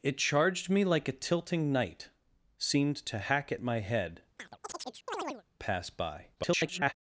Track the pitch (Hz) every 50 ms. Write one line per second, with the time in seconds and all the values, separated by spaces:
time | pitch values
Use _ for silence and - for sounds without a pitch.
0 | - 147 135 - - - 147 143 156 185 180 175 - 175 190 202 202 185 165 156
1 | - - - - - - 175 170 170 - 180 165 156 147 139 127 117 85 - -
2 | - - _ _ _ _ _ _ _ _ _ _ - - - 143 143 143 143 -
3 | - - - 104 92 - 139 143 139 - - - 120 123 117 113 101 107 120 110
4 | 92 82 85 - _ _ _ - - - - - - - - 330 - 262 - -
5 | _ - 453 403 370 302 269 220 190 _ _ _ - - 98 90 90 - _ -
6 | 87 80 73 73 - - _ _ - - 175 - - 156 - 180 143 139 - _